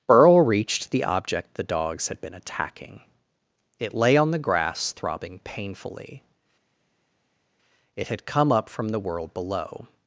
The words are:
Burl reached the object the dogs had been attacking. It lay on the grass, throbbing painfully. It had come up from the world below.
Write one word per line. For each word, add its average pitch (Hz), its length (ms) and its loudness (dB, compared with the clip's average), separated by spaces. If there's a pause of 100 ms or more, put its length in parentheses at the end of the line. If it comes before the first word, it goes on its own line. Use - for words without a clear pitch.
Burl 160 340 10
reached 110 500 0
the - 120 -2
object 90 520 -4
the 95 80 -6
dogs 82 460 -4
had - 100 -10
been 90 140 -12
attacking. - 680 -10 (800)
It 110 140 -6
lay 120 240 4
on 156 140 2
the 165 80 -4
grass, 85 520 -2
throbbing 87 480 -8
painfully. - 840 -12 (1700)
It - 140 -8
had 110 160 -6
come 147 260 0
up 110 180 2
from 110 200 -6
the 107 100 -4
world 85 360 -6
below. 92 520 -6 (200)